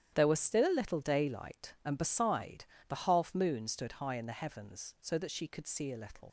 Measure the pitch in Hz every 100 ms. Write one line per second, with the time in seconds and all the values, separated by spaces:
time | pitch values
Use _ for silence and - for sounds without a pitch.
0 | _ - 151 156 - 214 330 330 - 165
1 | 139 143 147 107 - - - - 147 143
2 | 165 - 226 139 - - - - - 135
3 | - 175 165 185 185 123 110 - 120 -
4 | 139 123 113 113 151 - 101 92 - _
5 | - 165 170 - 165 - - - 143 117
6 | 107 - -